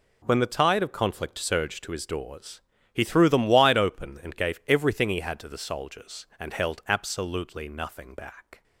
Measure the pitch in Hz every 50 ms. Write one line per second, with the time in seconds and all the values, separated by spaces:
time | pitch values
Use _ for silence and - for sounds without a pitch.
0 | _ _ _ _ - - 120 123 123 117 - - 151 165 185 214 180 - - -
1 | 113 101 - - 87 - _ - - - 92 85 78 78 - - - - 82 76
2 | - - 82 73 65 - 71 - - - - - _ _ _ _ _ _ _ -
3 | 117 - - 165 170 156 139 127 113 107 117 127 135 135 127 113 101 92 - -
4 | - 69 67 69 80 82 - - 90 85 85 - _ - 139 147 147 143 - -
5 | 127 104 95 87 82 80 80 - - 76 69 - - - 90 69 67 69 - -
6 | - - - - - _ _ _ 82 78 - - 90 82 80 - _ - 104 104
7 | - - - - 95 87 87 92 85 - - 82 76 73 73 78 80 76 - -
8 | 76 - 67 - - - - - _ _ - _ _ _ _ _